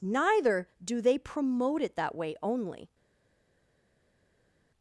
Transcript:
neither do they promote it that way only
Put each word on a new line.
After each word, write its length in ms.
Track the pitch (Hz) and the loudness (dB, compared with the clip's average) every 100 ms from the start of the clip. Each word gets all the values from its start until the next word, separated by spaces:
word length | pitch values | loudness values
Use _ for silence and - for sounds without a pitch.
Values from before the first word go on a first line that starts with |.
neither 640 | 190 247 349 427 262 185 180 _ | -2 0 4 4 4 2 -2 _
do 160 | 180 240 | -4 2
they 200 | 233 285 | 2 2
promote 640 | - 302 269 247 254 311 | -2 -2 0 2 0 0
it 120 | 226 | -2
that 200 | - 156 | -2 -4
way 200 | 156 156 - | -4 -6 -4
only 480 | 196 254 190 - - _ _ _ _ _ _ _ _ _ _ _ _ _ _ _ _ _ _ _ | -2 -2 -4 -8 -16 _ _ _ _ _ _ _ _ _ _ _ _ _ _ _ _ _ _ _